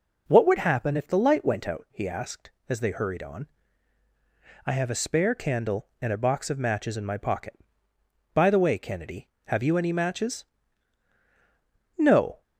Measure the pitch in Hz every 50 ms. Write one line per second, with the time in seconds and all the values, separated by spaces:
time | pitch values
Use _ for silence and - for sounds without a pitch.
0 | _ _ _ _ _ _ 143 220 - 349 370 - - 180 139 127 - 147 143 147
1 | - _ 180 190 233 277 302 - - 131 110 95 - 104 82 - - _ _ -
2 | 104 90 85 92 123 - - _ _ - _ _ _ - 131 110 117 104 87 -
3 | 113 95 92 85 78 71 71 95 147 _ _ _ _ _ _ _ _ _ _ _
4 | _ _ _ _ _ _ _ _ _ - - - _ - 135 131 131 120 117 -
5 | - - - 160 180 220 240 - - 151 127 120 117 107 101 104 - _ _ _
6 | - 117 107 107 120 123 135 - - - 147 135 127 117 107 104 - 117 110 113
7 | 104 101 101 104 - 123 101 - - - _ _ _ _ _ _ _ _ _ _
8 | _ _ _ _ _ _ _ 156 170 196 202 196 185 165 113 92 - - 101 87
9 | 82 - 85 101 - _ _ _ _ - 117 110 120 147 165 175 170 170 170 175
10 | 170 175 180 - 214 233 - - - _ _ _ _ _ _ _ _ _ _ _
11 | _ _ _ _ _ _ _ _ _ _ _ _ _ _ _ _ _ _ _ -
12 | 311 302 214 127 - - - _ _ _ _